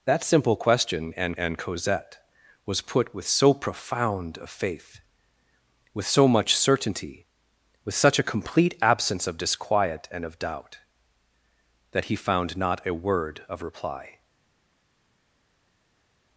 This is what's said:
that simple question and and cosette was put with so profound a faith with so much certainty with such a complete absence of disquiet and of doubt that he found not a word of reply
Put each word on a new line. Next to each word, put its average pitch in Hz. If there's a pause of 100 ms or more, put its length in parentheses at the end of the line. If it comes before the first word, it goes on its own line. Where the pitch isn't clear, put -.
that 151
simple 131
question 87
and 87
and 82
cosette - (460)
was 98
put -
with 95
so 139
profound 101
a -
faith - (920)
with 104
so 139
much 113
certainty 107 (580)
with 101
such -
a -
complete 165
absence 113
of 87
disquiet 87
and 87
of 80
doubt 80 (1120)
that 92
he 110
found 90
not 92
a 92
word 85
of 90
reply 78 (2250)